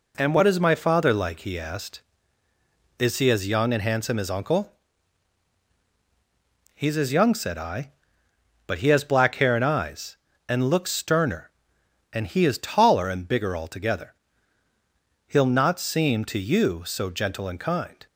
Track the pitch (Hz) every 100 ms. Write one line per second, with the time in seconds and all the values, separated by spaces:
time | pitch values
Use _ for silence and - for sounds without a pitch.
0 | _ - 139 160 202 180 175 156 165 165
1 | 156 107 87 87 104 87 80 92 - -
2 | _ _ _ _ _ _ _ _ _ _
3 | 123 - 131 110 95 107 117 113 110 113
4 | 107 113 92 95 98 175 202 _ _ _
5 | _ _ _ _ _ _ _ _ _ _
6 | _ _ _ _ _ _ _ _ 143 151
7 | 131 143 233 214 - 80 82 98 139 _
8 | _ _ _ _ _ _ - 87 131 147
9 | 143 135 127 - 131 117 131 151 78 73
10 | - - _ _ - 123 127 180 185 -
11 | - 160 156 82 - _ _ _ _ _
12 | _ 113 104 185 170 - - - 233 117
13 | 92 92 90 123 101 85 80 98 110 101
14 | - _ _ _ _ _ _ _ _ _
15 | _ _ _ 147 131 127 143 180 - 160
16 | 156 110 110 104 95 196 175 85 87 -
17 | 95 87 104 95 95 90 - 170 120 -
18 | -